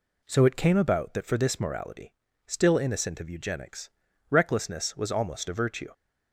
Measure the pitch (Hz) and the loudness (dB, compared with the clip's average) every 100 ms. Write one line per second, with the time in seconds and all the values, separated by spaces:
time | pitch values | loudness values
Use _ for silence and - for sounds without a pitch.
0 | _ _ _ - 131 - 165 185 151 87 | _ _ _ 6 6 6 2 4 4 0
1 | 69 - - 117 127 - 87 62 50 - | 0 -8 -2 0 0 -2 -4 -4 -10 -14
2 | - _ _ _ _ - 175 156 131 101 | -18 _ _ _ _ 2 4 4 0 -2
3 | 98 80 82 85 101 80 62 - - _ | -6 -8 -10 -8 -6 -8 -10 -16 -18 _
4 | _ _ _ 147 175 113 - 82 - - | _ _ _ 2 2 -2 -4 -6 -8 -6
5 | 104 101 104 71 - 101 117 - - _ | -2 -2 -2 -6 -8 -4 -4 -4 -12 _
6 | _ _ _ | _ _ _